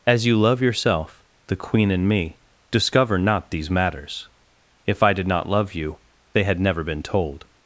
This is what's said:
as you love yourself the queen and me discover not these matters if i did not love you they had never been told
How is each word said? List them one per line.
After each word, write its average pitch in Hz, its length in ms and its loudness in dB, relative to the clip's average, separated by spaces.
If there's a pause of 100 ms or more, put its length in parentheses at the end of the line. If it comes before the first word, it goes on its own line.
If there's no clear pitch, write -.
as 120 180 2
you 117 140 4
love 120 220 4
yourself 110 600 -2 (240)
the - 80 -4
queen 104 360 0
and 92 180 2
me 90 300 -2 (320)
discover 113 480 2
not 95 320 -2
these 78 180 -6
matters 90 600 -4 (580)
if 101 160 0
i 101 100 4
did 92 140 -2
not 90 200 -2
love 98 280 -2
you 78 220 -6 (360)
they 104 100 2
had 92 160 -2
never 90 240 0
been 78 200 -6
told 80 420 -4 (200)